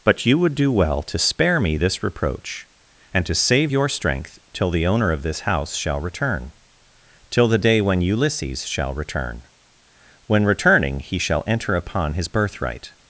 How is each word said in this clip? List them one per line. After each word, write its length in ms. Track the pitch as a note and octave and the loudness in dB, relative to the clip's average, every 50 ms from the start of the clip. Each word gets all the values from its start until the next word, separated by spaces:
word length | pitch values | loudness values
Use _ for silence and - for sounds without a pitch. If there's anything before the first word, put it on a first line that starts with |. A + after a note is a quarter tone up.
| _ | _
But 220 | A2 G2+ - - | 2 2 4 4
you 140 | A#2 C3 E3+ | 4 4 4
would 160 | F3 E3+ C#3+ | 4 2 2
do 160 | C#3 C#3+ C#3 | 2 0 2
well 320 | B2 G2+ E2+ D#2 C#2+ C#2+ C#2+ | 4 4 4 4 2 -2 -2
to 160 | - - - | -4 -4 -2
spare 400 | - - - - D3+ F3 F3+ D#3+ | -2 -2 0 2 2 2 2 2
me 180 | A2+ D#2+ D#2 | 2 0 2
this 280 | D2+ E2 F#2+ - - - | 2 0 0 0 -2 -4
reproach, 640 | G2+ - - - C#2+ B1 - - - - - - _ _ _ _ _ _ _ - _ | -6 -4 -2 -4 -4 -4 -4 -10 -12 -12 -12 -14 _ _ _ _ _ _ _ -20 _
and 140 | - F#2 E2+ | -2 -2 0
to 80 | - D#2 | 0 -2
save 380 | - - - B2 C3+ D#3 D3 | -2 2 2 2 2 2 2
your 180 | C3+ C3+ C#3 | 0 0 0
strength 520 | D3 - - - D2+ C2+ C2 - - - - _ _ | 0 -2 -2 -2 0 0 -2 -6 -10 -16 -20 _ _
till 180 | - - G2+ F2+ | -4 -2 -2 0
the 160 | E2 E2+ E2 | 2 2 2
owner 260 | F2+ G2+ A#2+ A2+ F2+ | 2 2 2 2 0
of 120 | D#2+ C#2+ C#2 | 0 0 -2
this 180 | D#2+ D2+ - | -4 -6 -4
house 340 | - G#2 F#2+ D2+ D2 - - | -2 -2 -2 -2 -2 -4 -8
shall 260 | - - D#2+ D2 C#2+ | -6 -4 -4 -4 -4
return, 500 | D2 F2 - - C#3+ C3+ G#2 D2+ B1 C#2 - _ _ _ _ _ _ _ _ _ _ _ - _ - _ | -4 -6 -6 -4 -4 -2 -2 -4 -6 -10 -14 _ _ _ _ _ _ _ _ _ _ _ -20 _ -16 _
till 180 | - A#2+ A#2+ | 2 4 4
the 100 | A2 A2+ | 4 4
day 220 | G#2 F#2 A2+ A2+ A2 | 4 4 4 4 4
when 220 | G2+ G2 F#2+ F2+ | 4 2 2 2
Ulysses 640 | F2 F2+ G#2 A2+ C#3+ D3+ D3+ - D#2 C2+ C2 - - | 2 2 2 2 0 -2 -2 -4 -6 -6 -8 -8 -8
shall 280 | - - - C#2+ C2 C2+ | -8 -4 -4 -4 -4 -4
return, 500 | C#2+ D2+ - - D2+ C2 A#1+ A1+ A#1 - _ _ _ _ _ _ _ _ _ _ _ _ - - _ _ | -6 -8 -6 -4 -4 -4 -4 -8 -10 -14 _ _ _ _ _ _ _ _ _ _ _ _ -20 -20 _ _
when 160 | - G#2+ G#2+ G#2 | 0 2 4 4
returning 560 | G2+ G2+ - - F3 G3 E3 D#2+ C#2 C2+ C#2 | 2 2 2 4 4 4 4 2 0 -4 -6
he 180 | - - - | -6 -4 -4
shall 260 | E2+ - - E2 D2 - | -4 -2 0 -2 -2 0
enter 280 | - A2+ B2 - - F#2+ | 0 -2 -2 0 -2 -2
upon 400 | F2 - - - G2 E2 D2+ D2 | -2 -2 -4 -4 -2 -2 -2 -2
his 120 | F#2 E2+ | -4 -6
birthright." 680 | E2+ - G#2+ G#2+ F#2+ - - - B1 A#1 - - - - _ _ | -2 0 0 0 0 -2 -6 -6 -6 -6 -8 -14 -18 -20 _ _